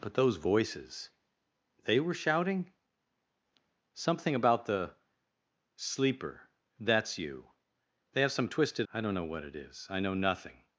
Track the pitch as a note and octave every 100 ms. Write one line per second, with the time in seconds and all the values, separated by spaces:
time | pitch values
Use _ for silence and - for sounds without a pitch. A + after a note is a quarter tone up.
0 | G2+ - C3 F#2 E2 G#2+ A2 D2+ - -
1 | - _ _ _ _ _ _ _ - A#2
2 | E3 F3 D#3+ D#3+ F3+ F#3+ F3 _ _ _
3 | _ _ _ _ _ _ _ _ _ -
4 | - E3+ E3+ C3 A#2+ A#2 - G2 E2+ _
5 | _ _ _ _ _ _ _ - - -
6 | C3+ C3 D2+ - - _ _ _ A2 A2
7 | G#2+ - D2+ C2 - _ _ _ _ _
8 | _ C3 C#3 - A#2 - D3+ - A2 A2
9 | A2 F#2+ E2 D#2+ D2 D2 C2+ - - F#2+
10 | G2 F#2+ F#2+ F#2 - - _